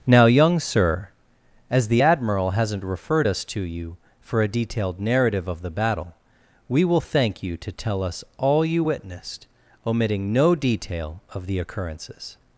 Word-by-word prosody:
"Now, 120 -1 +9
young 155 +9 +6
sir, 95 - 0 0.6
as 125 -2 +2
the 120 +3 +4
admiral 110 - +3
hasn't 105 -2 -2
referred 150 - -1
us - - -1
to 105 - -6
you 85 -1 -8 0.3
for 110 - 0
a 105 - +1
detailed 105 -5 -4
narrative 110 -5 +1
of 85 -1 -7
the 90 - -7
battle, 105 -3 -3 0.5
we 145 +9 +3
will 175 -2 +3
thank 120 - -1
you 85 -3 -5
to 95 +4 -10
tell 95 0 -4
us 90 -2 -6
all 145 +4 +3
you 165 0 0
witnessed, 95 - -6 0.4
omitting 110 -3 -1
no 150 +9 +5
detail 95 - -4
of 95 -2 -9
the 95 -1 -3
occurrences." 90 -3 -9
105 Hz, 160 wpm, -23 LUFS, 95-125 Hz, 0.6 s, Now